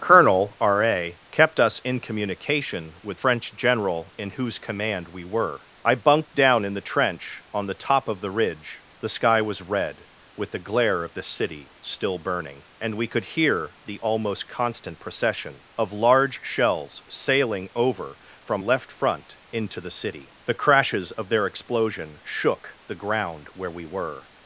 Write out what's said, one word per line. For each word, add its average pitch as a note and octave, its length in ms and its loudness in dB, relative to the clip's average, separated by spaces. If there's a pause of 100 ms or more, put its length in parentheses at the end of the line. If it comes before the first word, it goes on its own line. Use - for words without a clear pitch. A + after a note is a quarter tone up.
Colonel, G#2 580 8
R G#2 240 4
A, F2+ 360 0 (100)
kept - 300 4
us A#2 260 2
in B2+ 140 -2
communication G#2 1040 -4
with G2+ 160 -8
French A#2+ 360 0
General G2 640 0
in G2+ 140 -6
whose B2 260 -6
command G2+ 500 -4
we F2 160 -14
were. F2+ 380 -4 (220)
I A#2+ 100 6
bunked D3 400 2
down C3 300 6
in G2+ 100 -2
the G2 80 -4
trench - 640 -2 (100)
on G#2 140 -2
the F#2+ 120 -4
top C3+ 280 2
of G2+ 120 -4
the F#2+ 120 -4
ridge: F2+ 500 -2 (180)
the A2+ 80 -4
sky A2+ 340 2
was G#2 200 -4
red F2+ 460 -4 (280)
with G#2 140 -6
the F2+ 160 -8
glare G2+ 380 2
of E2 100 -10
the F#2 80 -8
city E2 480 -6 (120)
still F#2+ 360 -4
burning, D#2+ 460 -6 (180)
and A2 140 -4
we A2+ 100 -2
could - 320 -4
hear G#2 380 0 (100)
the G#2 140 -10
almost A2 480 -2
constant A#2 500 -4
procession - 640 -4 (160)
of G#2+ 140 -2
large B2+ 520 2
shells F#2 640 -2
sailing A#2 680 0
over F#2 420 -2 (240)
from G2+ 220 -2
left A2+ 320 0
front F#2+ 460 -2 (160)
into A2 300 -4
the E2+ 100 -10
city: D2+ 420 -8 (120)
the - 160 -2
crashes B2+ 500 4
of G#2 160 -6
their G#2+ 180 2
explosion F#2+ 800 -2
shook - 540 -2 (100)
the G#2+ 80 -8
ground F#2 580 -4
where F#2 180 -6
we E2+ 140 -10
were. D#2+ 440 -6 (160)